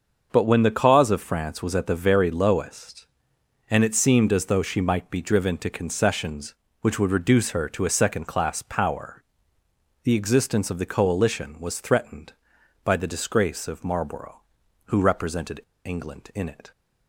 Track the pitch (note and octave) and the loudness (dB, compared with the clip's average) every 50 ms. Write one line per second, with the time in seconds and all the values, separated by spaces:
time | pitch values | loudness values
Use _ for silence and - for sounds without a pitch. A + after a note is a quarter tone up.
0 | _ _ _ _ _ _ - A#2+ G2 G#2+ A#2 A#2 A2+ A2 A2 - - B2+ C3 D3 | _ _ _ _ _ _ 2 2 4 6 4 6 4 2 2 4 6 6 8 8
1 | C#3 G#2+ G2+ F2 - - F#2 E2 D#2 D#2 - - - F2+ E2+ F2+ E2 - F2 E2+ | 6 4 0 -2 -2 -4 -4 -4 -4 -6 -8 -6 -8 -2 -2 -2 0 0 -4 0
2 | F2+ G2 G2 G2 F#2 E2+ D#2+ E2+ F#2+ G#2+ G2 D#2+ C#2 - - - - - - - | 2 4 4 4 4 2 2 2 2 2 2 2 -2 -8 -16 -20 -20 -20 -20 -20
3 | _ _ _ _ _ _ _ _ _ _ _ _ _ _ A2 A2 A2+ A2 A2 - | _ _ _ _ _ _ _ _ _ _ _ _ _ _ 2 2 2 2 0 0
4 | - C#3 B2+ A#2+ A2 G#2 G2+ F#2 - - G#2 F#2+ F2 - - G#2 F2+ F2+ F2+ F2+ | 2 4 4 4 4 4 2 0 0 0 0 0 0 -2 -2 -2 0 0 0 -2
5 | - _ - F2+ E2+ - G#2+ G2 F2+ F#2+ F2 D#2+ - F2+ - - E2+ D#2+ - - | -4 _ -8 -8 -2 0 0 2 2 0 -4 -2 -6 -8 -8 -8 -10 -8 -2 0
6 | A2 G2+ - - - E2+ D2+ D2 D2 - _ _ _ _ _ _ - A2+ G#2 - | 0 0 0 -2 -8 -8 -10 -10 -14 -16 _ _ _ _ _ _ -2 -2 0 0
7 | G#2 F#2 F#2+ F#2+ E2+ - B2+ A#2+ G#2+ - - F2 D#2 - - - F#2+ E2+ - - | 0 0 0 0 2 4 4 4 4 0 -4 -4 -4 -4 -4 -4 -2 -2 0 0
8 | A2 G#2 - D#2+ D#2 - - F#2 E2 D2+ - - - _ - - G2 F2 C#2+ - | 0 0 0 -6 -10 -6 -4 -2 -2 -2 -4 -8 -14 _ -4 -2 -2 -2 -4 -6
9 | - - - - _ _ _ _ _ _ _ _ _ _ _ _ _ _ _ _ | -10 -16 -20 -20 _ _ _ _ _ _ _ _ _ _ _ _ _ _ _ _
10 | _ B2 A#2 G#2+ G2+ G2+ A#2 C3+ - - - G#2+ F#2+ - F#2 E2+ F#2 - - - | _ 0 0 0 2 2 2 2 2 2 -2 -2 -2 -2 -4 -6 -6 -4 0 2
11 | G2+ F#2 F2 F2+ A2 A2 - - D#2 D2 D2+ D#2 E2+ F2 - - - - C3 A#2 | 2 2 4 2 2 0 0 -4 -10 -14 -14 -12 -10 -10 -10 -10 0 0 0 0
12 | - - - D2+ - - _ _ _ _ _ _ _ _ _ _ _ G2+ F#2+ E2+ | 0 -6 -18 -18 -18 -20 _ _ _ _ _ _ _ _ _ _ _ 0 0 0
13 | F#2 E2+ F2+ - - - - A2+ G2+ E2 - - - - D#2 - - F#2 F2 F2 | 0 -6 -6 -8 -8 -2 0 0 0 0 -4 -8 -10 -10 -12 -10 -6 -4 -4 -4
14 | D#2+ C#2+ D2 - - - - _ _ _ _ _ _ _ _ _ _ - - G#2 | -4 -6 -8 -14 -14 -18 -20 _ _ _ _ _ _ _ _ _ _ -2 0 2
15 | F#2+ G2 F2+ - - E2 D#2 E2+ D2+ - - - _ _ _ _ _ - F2+ E2+ | 4 2 2 0 -6 -6 -6 -6 -8 -8 -12 -14 _ _ _ _ _ -8 -8 -8
16 | D#2 D2+ C2+ B1+ _ - _ G#2 F#2 D#2 C#2+ - - - _ _ _ _ _ _ | -8 -10 -14 -16 _ -12 _ -8 -8 -8 -8 -14 -20 -20 _ _ _ _ _ _
17 | _ | _